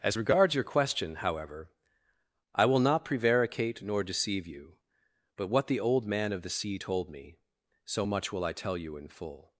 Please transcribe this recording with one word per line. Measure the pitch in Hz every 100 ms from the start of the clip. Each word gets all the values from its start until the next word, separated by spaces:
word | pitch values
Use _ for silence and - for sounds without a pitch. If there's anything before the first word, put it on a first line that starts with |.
As | 104 110
regards | 107 190 190
your | 147
question, | - 147 139 - 85 80
however, | 95 80 76 73 82 _ _ _ _ _ _ _ _ -
I |
will | 113 131
not | 131 160
prevaricate | - 135 117 123 117 - 117 113
nor | 98 104
deceive | 95 95 - 98 85
you, | 73 73 _ _ _ _ _ _ -
but | 95
what | 123 -
the | 131
old | 113 131 104
man | 104 107
of | 95
the | 90
sea | - 104 95
told | - 92 82
me, | 71 71 - _ _ _ _
so | - -
much | 101 101 -
will | 95
I | 87
tell | 82 98 90
you | 80 76
in | 73
full. | - 82 71 -